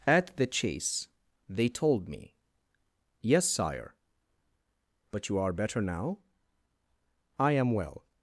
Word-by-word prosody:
"At 175 +5 +5
the 130 -2 +3
chase, 125 - -1 0.4
they 115 +5 +1
told 125 - +1
me." 75 -1 -14 0.9
"Yes - - +5
sire." - - -2 1.2
"But 105 -1 -5
you 100 - 0
are 95 -1 0
better 110 +6 -2
now?" 105 - -4 1.2
"I 140 +2 +4
am 130 -4 +3
well." 90 -11 -5
115 Hz, 115 wpm, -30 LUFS, 95-140 Hz, 1.2 s, At